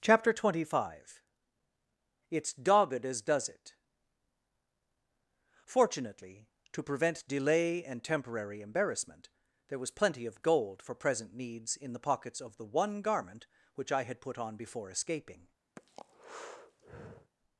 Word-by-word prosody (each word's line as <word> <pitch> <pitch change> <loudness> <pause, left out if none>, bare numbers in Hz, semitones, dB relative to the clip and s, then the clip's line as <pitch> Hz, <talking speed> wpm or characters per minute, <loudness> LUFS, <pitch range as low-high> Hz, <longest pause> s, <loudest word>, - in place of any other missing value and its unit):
CHAPTER 225 +1 +8
twenty 180 -8 +2
five - - -16 1.1
"It's 155 -2 -1
Dogged 170 -4 +5
as 130 -3 -2
Does - - +2
It" - - -19 1.9
Fortunately, 110 - +1 0.2
to 155 - -5
prevent 160 +2 0
delay 165 +5 +3
and 125 -3 -9
temporary 115 -9 -3
embarrassment, 105 +1 -2 0.4
there 135 - -6
was 130 -1 -5
plenty 160 - +1
of 115 - -9
gold 160 -12 +3
for - - -9
present 120 -7 -1
needs 115 -2 -4
in 135 -4 -11
the 120 - -9
pockets 130 -4 -2
of 110 -4 -13
the 115 - -12
one 205 - 0
garment 120 - -1 0.3
which 135 - -6
I 135 - +3
had 125 +1 -10
put 130 -2 -8
on 110 -2 -6
before 110 -4 -9
escaping. 155 - -4
130 Hz, 125 wpm, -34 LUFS, 115-165 Hz, 1.9 s, CHAPTER